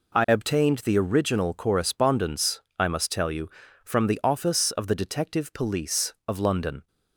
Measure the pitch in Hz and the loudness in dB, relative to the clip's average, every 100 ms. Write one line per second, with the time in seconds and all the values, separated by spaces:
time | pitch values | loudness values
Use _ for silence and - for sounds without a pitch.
0 | _ 117 113 113 - 147 147 135 - 101 | _ 0 4 4 4 2 4 2 2 2
1 | 92 131 151 117 87 85 117 95 85 - | 4 2 2 0 0 -2 0 0 0 0
2 | 131 131 85 76 - - _ - 92 82 | 2 2 -2 -2 -4 -6 _ -2 0 0
3 | - - 82 78 80 - - _ - 120 | -4 -2 -2 -2 -8 -12 -20 _ -4 0
4 | 110 110 131 143 170 165 - - 101 98 | 0 0 0 0 -2 0 -2 -4 -4 -2
5 | 95 - 160 165 143 - 120 98 78 - | -2 -4 -4 -4 -6 -6 -4 -4 -4 -4
6 | - _ - 95 101 92 82 71 _ _ | -4 _ -8 -2 0 0 -4 -8 _ _
7 | _ | _